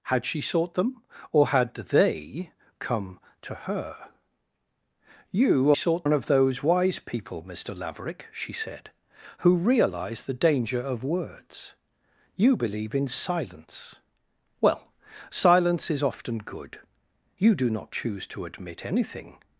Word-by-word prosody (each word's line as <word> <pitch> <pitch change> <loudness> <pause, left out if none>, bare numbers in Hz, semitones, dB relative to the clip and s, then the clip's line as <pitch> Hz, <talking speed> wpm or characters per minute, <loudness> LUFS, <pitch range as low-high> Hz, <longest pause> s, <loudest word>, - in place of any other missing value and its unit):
Had 125 -2 0
she 150 +4 -2
sought 170 +3 0
them, 235 +6 -1 0.3
or 150 -2 +6
had 125 -3 +2
they 155 - +1 0.3
come 100 -7 -4 0.2
to - - -9
her? - - -7 1.2
"You 150 - +4
sought 165 +2 +1
one 145 - +2
of 150 - +1
those 135 -2 +3
wise 180 +4 +3
people, 100 -8 -8
Mister 90 0 -8
Laverick," - - -8
she - - -7
said, - - -7 0.5
"who 180 0 +6
realize 115 - +1
the 130 -2 -6
danger 125 -6 +2
of 130 -2 -5
words. 175 +6 -6 0.6
You 240 +5 +5
believe 110 +1 -4
in 140 0 +1
silence. 120 - -4 0.6
Well, - - +2 0.4
silence 175 -1 +4
is 145 -2 -1
often 120 -4 -2
good. 105 - -12 0.6
You 220 +2 +6
do 125 -7 0
not 110 - -5
choose 100 -5 -4
to - - -8
admit - - -11
anything." - - -3
140 Hz, 130 wpm, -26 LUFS, 115-175 Hz, 1.2 s, or